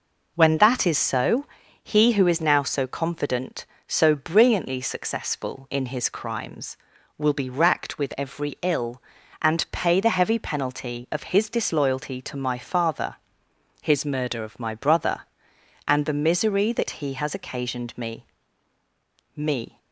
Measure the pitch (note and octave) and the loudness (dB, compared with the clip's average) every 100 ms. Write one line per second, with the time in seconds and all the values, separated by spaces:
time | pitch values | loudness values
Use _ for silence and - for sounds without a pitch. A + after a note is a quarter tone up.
0 | _ _ _ - D#3+ D#3 G#3+ B3+ F3+ D3+ | _ _ _ 2 4 6 4 4 0 0
1 | - B2+ C3+ B3 - - _ _ - G#3+ | 0 2 2 0 -2 -20 _ _ 0 4
2 | A3+ G#3 F3+ D#3+ D#3 D3 C3+ - C3 - | 4 6 4 4 2 2 2 -2 -4 -2
3 | E3 E3 C#3+ B2 C3+ - - _ _ - | -2 -2 -2 -2 -4 -10 -16 _ _ 2
4 | D#3 D3 - F3+ B3 G#3 - C3 B2+ - | 4 2 2 4 6 4 -2 -6 -6 -8
5 | - C3 - - G#2 - C3+ C#3 B2+ B2+ | -6 -6 -6 -6 -6 -8 -6 -4 -2 -4
6 | - - A#2 A2+ A#2+ - - - _ _ | -6 -6 -6 -6 -8 -12 -14 -16 _ _
7 | _ - D3+ D3 C3 B2+ F3+ - - - | _ -2 0 0 -4 2 2 2 -6 -4
8 | C#3 - C3+ - D3 - F3+ D3+ A#2+ B2 | -4 -2 -6 -4 -6 -2 0 0 -2 -8
9 | _ - _ - D#3 E3 - - F3 F3+ | _ -20 _ -2 0 0 -4 -2 2 4
10 | A3 F3 F3+ A3+ - D3 C3 B2 B2 A#2+ | 2 2 2 0 -2 -2 -2 -4 -8 -8
11 | B2 - - F#3 G#3+ A#3+ - D#3+ C#3 C3 | -6 -8 0 0 2 -4 0 2 2 0
12 | - B2+ - C#3 C3+ B2 - F3+ E3+ - | -4 -8 -6 -4 -4 -4 -2 0 0 0
13 | A#2 - _ _ _ _ _ _ - D3 | -6 -6 _ _ _ _ _ _ 0 0
14 | D3 C3+ B2+ A#2 A2 - A#2 A2 C#3 D#3+ | 0 -2 -4 -4 -8 -6 -6 -2 2 4
15 | G#2+ - - _ _ _ _ _ - D3 | 2 -4 -10 _ _ _ _ _ 0 0
16 | D3 D3 D#3 F3 A3 G3 G#3 A#3 - - | 2 0 2 2 0 2 0 0 -4 -6
17 | C#3+ C3 D3 - - B2 B2 B2 A#2+ - | -6 -4 -4 -4 -6 -6 -4 -4 -8 -6
18 | A#2 A#2 _ _ _ _ _ _ _ _ | -8 -8 _ _ _ _ _ _ _ _
19 | _ _ _ - D3+ C3+ - _ _ | _ _ _ -6 -2 -2 -6 _ _